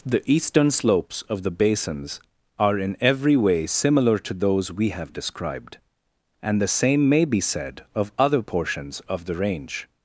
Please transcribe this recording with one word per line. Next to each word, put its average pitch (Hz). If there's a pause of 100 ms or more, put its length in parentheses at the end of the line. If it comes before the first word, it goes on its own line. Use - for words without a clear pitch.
The 123
eastern 147
slopes 101
of 98
the 95
basins 85 (360)
are 104
in 98
every 135
way 90
similar 131
to -
those 95
we 104
have 82
described, - (640)
and 104
the 101
same 139
may 147
be 123
said 67 (100)
of 104
other 139
portions 73
of 87
the 87
range. 90 (140)